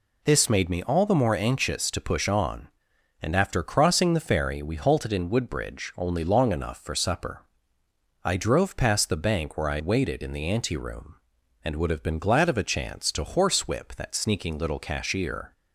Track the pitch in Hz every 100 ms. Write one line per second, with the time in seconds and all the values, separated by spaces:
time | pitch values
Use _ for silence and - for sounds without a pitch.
0 | _ _ - 147 - 104 87 90 92 151
1 | 202 175 117 98 110 135 - 76 - -
2 | - 82 - 104 78 57 - _ _ _
3 | _ _ - 90 101 92 - - 165 175
4 | 175 165 - 92 67 71 73 78 135 151
5 | 113 98 87 123 120 65 52 - - -
6 | 90 85 80 107 127 80 60 - - -
7 | - 85 - - _ _ _ _ _ _
8 | _ _ - 90 104 147 196 - 123 104
9 | - 82 104 101 76 - 76 73 78 120
10 | 131 65 67 71 80 110 - 76 60 58
11 | - - _ _ _ _ 82 76 82 82
12 | 85 80 95 127 175 117 85 - 57 -
13 | - - 73 - 190 - - 64 - -
14 | - - - 104 85 78 80 71 - 69
15 | - 95 80 - - _ _